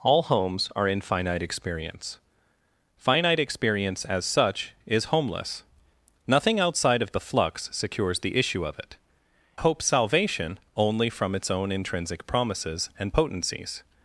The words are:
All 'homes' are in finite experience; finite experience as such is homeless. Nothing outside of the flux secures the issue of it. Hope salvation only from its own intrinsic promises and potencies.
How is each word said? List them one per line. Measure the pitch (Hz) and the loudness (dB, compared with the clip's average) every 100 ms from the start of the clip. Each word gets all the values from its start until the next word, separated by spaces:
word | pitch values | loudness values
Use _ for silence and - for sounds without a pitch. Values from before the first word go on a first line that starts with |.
All | 120 151 | 4 4
'homes' | 160 120 92 92 - | 4 2 2 -2 -4
are | - 101 | 0 0
in | 98 | 0
finite | - 92 90 87 | 0 -2 0 -2
experience; | 87 - 92 82 80 - - - _ _ _ _ _ _ _ _ | -4 -6 -6 -6 -8 -10 -14 -14 _ _ _ _ _ _ _ _
finite | - 143 170 165 | 2 4 4 0
experience | 143 - 117 104 98 92 | -2 0 0 2 0 -4
as | - 92 | -4 -2
such | - - 110 - - _ | 0 2 2 0 -12 _
is | - 110 | -2 0
homeless. | - 160 135 87 - - _ _ _ _ _ _ | 2 0 0 -6 -8 -12 _ _ _ _ _ _
Nothing | - 139 220 220 | 2 4 4 2
outside | 175 - 139 120 | 0 2 2 2
of | 110 | 0
the | 95 | -4
flux | - 127 82 - - | 0 2 2 -2 -10
secures | - 104 - 95 90 | -6 -4 -2 -2 0
the | 95 | -2
issue | 120 - 92 | 0 0 -2
of | 78 - | -4 -8
it. | - - _ _ _ _ _ | -16 -20 _ _ _ _ _
Hope | - 165 156 | 0 0 2
salvation | - 139 107 160 208 - 80 98 _ - | 2 2 4 2 2 -2 -6 -8 _ 2
only | 107 110 117 | 2 4 0
from | - 98 | 0 0
its | 95 - | 0 0
own | 95 98 | -2 0
intrinsic | 98 95 90 85 85 | -2 -2 -4 -4 -8
promises | - 123 120 98 - 80 - - | -2 0 0 -2 -6 -6 -8 -6
and | 101 | 0
potencies. | 151 160 90 - - - - _ _ | 2 2 -2 -6 -8 -10 -14 _ _